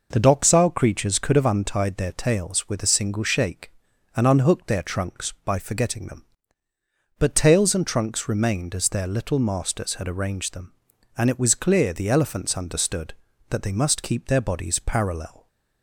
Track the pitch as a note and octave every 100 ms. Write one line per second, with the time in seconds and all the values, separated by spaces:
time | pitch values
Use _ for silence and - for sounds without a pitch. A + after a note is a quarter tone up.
0 | _ - B2+ C#3+ - E3+ F3 - A#2+ G2+
1 | G2+ - - C#3+ C3+ G2+ G2 G2+ G2+ F#2+
2 | F#2 - B2+ G#2+ E2+ G2 - G2+ G#2 -
3 | G2+ G2+ A2 - G2+ - - _ _ _
4 | _ - B2 C3+ C3+ F3+ - G2 - -
5 | F#2 - - - - G2 - G#2+ A#2 G#2+
6 | - D#2+ _ _ _ _ _ _ _ _
7 | _ _ D3 - D#3 F3 G3+ F#3+ E3+ B2
8 | A2 - - G#2 A#2 F#2 F2 F#2 - G#2
9 | F#2 G#2 - C#3+ A2+ F#2+ D#2+ - G2+ -
10 | F#2 F2+ G2 G2 - - G2 _ _ _
11 | _ - A#2+ B2+ B2 - - G3 A2 D#2+
12 | G2 C#3+ D3+ G2 - - F2 - - F2+
13 | D#2+ - _ _ _ A2+ G#2 G2 D3+ -
14 | - A#2 - C3+ G#2 F2 F2 E2+ - A#2+
15 | G2+ E2 D#2 - _ _ _ _